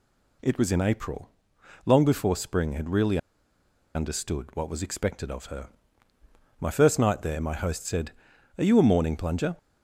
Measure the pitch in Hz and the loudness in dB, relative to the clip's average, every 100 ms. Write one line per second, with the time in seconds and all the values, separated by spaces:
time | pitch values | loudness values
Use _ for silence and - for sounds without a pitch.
0 | _ _ _ _ 127 123 104 90 98 113 | _ _ _ _ -4 0 2 2 2 0
1 | - 67 - _ _ _ - - - 135 | -4 -10 -12 _ _ _ -20 -10 4 4
2 | 143 139 104 90 - 92 80 71 80 98 | 4 2 0 -2 -2 -2 -2 -4 -2 0
3 | 107 92 _ _ _ _ _ _ _ 80 | 0 -2 _ _ _ _ _ _ _ -6
4 | 76 - - 78 62 - 80 78 92 - | -4 -6 -6 -6 -6 -8 -8 -6 -8 -4
5 | 101 - 71 65 - 67 67 _ _ _ | -4 -4 -10 -10 -10 -14 -14 _ _ _
6 | _ _ - _ _ _ 87 - 147 - | _ _ -20 _ _ _ -6 4 4 4
7 | 110 95 80 76 78 76 90 82 - 90 | 0 0 -4 -4 -4 -2 -4 -4 -4 -6
8 | 80 - _ _ _ - 175 233 131 87 | -6 -12 _ _ _ -2 4 6 6 4
9 | 80 76 87 87 151 170 _ _ | 2 -2 -4 -2 -4 -6 _ _